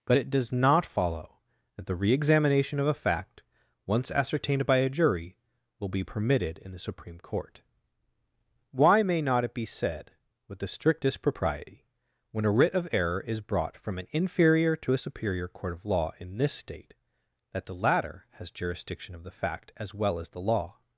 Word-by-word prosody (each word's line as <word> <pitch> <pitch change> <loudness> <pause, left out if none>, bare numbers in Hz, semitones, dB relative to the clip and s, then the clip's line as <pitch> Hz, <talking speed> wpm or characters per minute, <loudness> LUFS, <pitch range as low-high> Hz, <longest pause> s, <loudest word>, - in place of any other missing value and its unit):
But 125 - +6
it 135 -2 +2
does 130 -4 0
not 135 +7 +5
follow 80 -3 -3 0.4
that - - -12
the 95 - -3
re 100 +5 +2
examination 145 0 +4
of 140 - +1
a 150 - +3
fact - - -3 0.4
once 115 +7 0
ascertained 140 0 0
by 130 -2 +5
a 130 0 +3
jury, 95 - +1 0.4
will 100 - -4
be 95 0 -3
permitted 110 -6 0
in 95 - -14
the 90 - -12
Supreme 85 -1 -11
Court. - - -8 1.1
Why 155 +11 +7
may 175 -5 +1
not 125 -4 +2
it 120 - -5
be 120 - -4
said, - - -5 0.4
with - - -13
the - - -5
strictest 140 -4 0
propriety, - - -3 0.4
when 110 -1 -3
a 105 - +4
writ 130 - +5
of 180 -2 0
error 85 +2 +1
is 115 -1 -4
brought 105 - -3
from - - -7
an 90 0 -8
inferior 160 -1 +4
to 130 - -2
a 130 - +3
superior 95 -8 -4
court 90 -1 -7
of 85 +4 -14
law 85 -6 0
in 90 +2 -12
this 145 +4 +1
State, - - -7 0.6
that - - -5
the 95 - -10
latter 90 - 0
has - - -12
jurisdiction 90 +1 -7
of 85 - -15
the 90 - -13
fact - - -6
as 105 0 -9
well 100 -4 0
as 85 - -9
the 90 - -12
law? 100 -2 -1
115 Hz, 190 wpm, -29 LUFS, 90-140 Hz, 1.1 s, Why